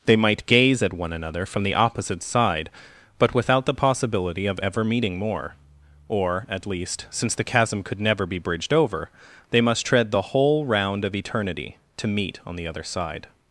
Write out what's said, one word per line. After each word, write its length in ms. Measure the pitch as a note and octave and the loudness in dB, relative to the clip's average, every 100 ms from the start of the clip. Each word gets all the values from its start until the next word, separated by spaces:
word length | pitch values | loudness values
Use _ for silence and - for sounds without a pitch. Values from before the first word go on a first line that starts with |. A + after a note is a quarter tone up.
They 100 | - | 6
might 300 | A2 A2 G#2 | 6 6 2
gaze 360 | - A#2+ C3 C3 | 4 6 6 4
at 120 | F#2+ | 0
one 200 | F2 E2+ | -2 -6
another 320 | E2 D#2+ E2+ | -4 -4 -4
from 180 | F#2+ G#2+ | -4 -2
the 120 | G2 | 0
opposite 480 | F#2+ A2+ - - F2+ | 2 2 0 -6 -6
side, 460 | - B2 A2+ D#2+ D#2+ - - - _ _ | -2 0 2 0 -6 -14 -20 -20 _ _
but 160 | A#2+ | 2
without 300 | B2 A2+ C3 | 2 2 2
the 80 | C3 | 2
possibility 720 | C3+ C3+ B2+ B2 G#2 F2+ E2+ | 2 2 2 0 0 -2 -2
of 140 | G2 F#2+ | -2 -2
ever 240 | G2 A2 | -2 -2
meeting 340 | A2 A#2 A2 F2+ | 0 0 -2 -2
more; 380 | G#2+ F2 C2 - _ - - - - | -4 -4 -8 -14 _ -20 -20 -20 -4
or, 400 | G#2+ F2+ F2+ B2 | -2 0 -2 -4
at 180 | F#2+ G2+ | -8 -4
least, 400 | F2+ F2+ - - | -6 -6 -8 -10
since 260 | - A#2 | -4 -4
the 100 | - | -2
chasm 380 | - B2 A2+ G#2+ | 0 2 2 -2
could 180 | F#2+ G2 | -6 -2
never 260 | G#2+ G#2 F#2 | 0 0 0
be 120 | F2+ | -4
bridged 340 | F#2+ E2+ - | -4 -4 0
over, 380 | D#3 C3+ F2+ E2+ _ - - _ | 2 2 -2 -10 _ -20 -20 _
they 100 | A#2+ | 2
must 260 | A#2+ A2+ - | 2 0 2
tread 240 | B2+ A2 | 2 4
the 120 | G2+ | 0
whole 440 | F#2+ C3+ C#3+ D3+ C#3+ | 0 2 2 2 0
round 360 | G#2 G2 G2+ | 0 2 0
of 120 | G2+ | -2
Eternity 640 | G2 - A#2 G2+ E2+ B1+ - _ - | -4 -4 -4 -4 -6 -10 -14 _ -8
to 100 | A2 | -4
meet 340 | G#2 F#2+ - | -2 -4 -8
on 120 | - F2 | -12 -8
the 100 | E2 | -8
other 160 | D#2+ | -8
side. 440 | D#2 F#2 E2 D2+ - _ _ | -8 -6 -6 -8 -14 _ _